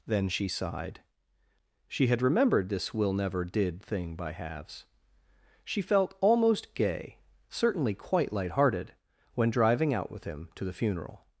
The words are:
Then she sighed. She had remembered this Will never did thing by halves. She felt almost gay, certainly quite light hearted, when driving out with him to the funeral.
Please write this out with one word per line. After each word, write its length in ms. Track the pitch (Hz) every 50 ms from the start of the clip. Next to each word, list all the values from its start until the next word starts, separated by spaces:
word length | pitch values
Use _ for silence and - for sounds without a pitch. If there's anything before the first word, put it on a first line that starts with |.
| _
Then 240 | - 110 101 98 92
she 180 | - - 101
sighed. 540 | 95 - - 95 85 - 76 82 92 104 - _ _ _ _ _ _ _ _ _ _ _ _ _ _ _ _ _
She 200 | _ - - -
had 140 | 120 123 113
remembered 480 | 123 127 156 214 277 247 147 107 92 98
this 240 | 104 92 - - -
Will 200 | 107 104 98 95
never 300 | 98 98 95 92 90 90
did 380 | 87 - 110 98 90 82 92
thing 340 | - - 110 92 90 82 82
by 160 | 85 87 78
halves. 540 | 80 90 87 80 80 76 - - - - - _ _ _ _ _ _ _ _ _ _ _ _ _ _ _ _
She 180 | - - 208
felt 340 | 180 - 208 196 190 180 - _
almost 520 | - 208 233 240 226 226 220 - - _ _
gay, 460 | - 110 95 82 - - - - _ _ _ _ _ _ _
certainly 440 | - - - 233 - 190 143 113 101
quite 400 | - - - - 180 147 - 104
light 180 | 101 95 90
hearted, 420 | 85 - 143 127 104 90 - - _ _ _ _ _ _ _ _ _
when 160 | - 113 117
driving 440 | 113 123 113 110 120 127 160 151 123
out 180 | 101 - -
with 120 | - 101 -
him 260 | 95 78 73 85 - _
to 100 | - 98
the 80 | 92 85
funeral. 520 | - 120 107 95 85 - - - - _ _ _ _